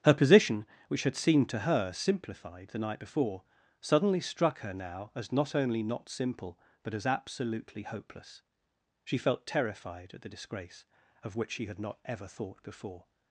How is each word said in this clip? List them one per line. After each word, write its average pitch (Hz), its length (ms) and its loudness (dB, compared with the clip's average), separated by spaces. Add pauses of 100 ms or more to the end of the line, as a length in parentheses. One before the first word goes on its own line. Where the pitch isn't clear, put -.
Her 151 100 8
position, 139 520 6 (220)
which 139 160 -2
had 135 120 0
seemed 151 340 4
to 117 100 -4
her 101 340 0
simplified 95 760 -4
the 117 100 -6
night 107 200 -4
before, 107 440 -2 (380)
suddenly 185 380 4
struck - 400 0
her 98 140 -8
now 92 420 -8
as 117 160 -6
not 143 220 2
only 120 300 0
not 113 260 -4
simple, 117 480 -6 (260)
but 107 100 -6
as 104 120 -6
absolutely - 800 -4
hopeless. - 580 -14 (600)
She - 140 -4
felt 123 280 0
terrified 95 680 -4
at - 80 -16
the - 80 -12
disgrace, - 560 -12 (380)
of 101 120 -8
which 110 160 -2
she 113 160 -6
had 98 120 -10
not 104 260 -8
ever 101 220 -8
thought 98 360 -10
before. 92 420 -12 (240)